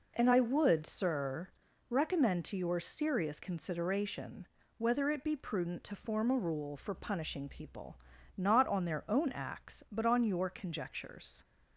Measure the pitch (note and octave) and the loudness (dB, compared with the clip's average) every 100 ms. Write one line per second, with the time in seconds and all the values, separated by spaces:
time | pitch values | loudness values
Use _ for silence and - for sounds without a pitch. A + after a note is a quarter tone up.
0 | _ - A#3+ B3 A#3 C#4 D4+ D#3+ D#3 - | _ 4 6 6 6 4 6 4 0 -2
1 | F3+ D3+ C#3 C3+ F#3 _ _ _ _ B3 | 0 0 -2 -4 -8 _ _ _ _ 0
2 | D#4+ F4 A#3+ F3+ - F#3+ F3 F3 - - | 2 4 4 2 -2 -2 0 0 -2 -4
3 | D4+ C4 D#3 D3+ - E3+ - F3 E3+ G3 | 0 0 -2 -4 -6 -6 -4 -2 0 0
4 | G#3 - A2+ - - _ _ _ A3+ B3 | -2 -6 -8 -10 -16 _ _ _ 0 2
5 | C#4+ D4 D4+ D4+ - G3 E3+ F3 - G3+ | 0 0 -2 -4 -2 -2 0 -4 -8 -8
6 | - G#3+ A#3 C4 F3 D3+ D3 D3 - F#3 | -4 0 2 2 0 -2 -4 -6 -6 -6
7 | - F#3 D#3 D3 C#3+ - D3+ A2 C#2+ - | -4 -4 -4 -6 -8 -10 -12 -10 -12 -14
8 | - - - - F#3 A3+ C4 G3 E3+ D#3+ | -20 -20 -14 -2 4 4 4 2 0 -2
9 | - A#3+ D#4+ - C3 - - - - G#3 | 0 2 2 -2 -6 -8 -12 -16 -8 -2
10 | A3+ B3 A3+ F3+ F3+ - E3+ D#3+ C3+ - | 2 4 2 2 -2 -4 -6 -6 -6 -10
11 | - - - - - _ _ | -10 -14 -14 -16 -20 _ _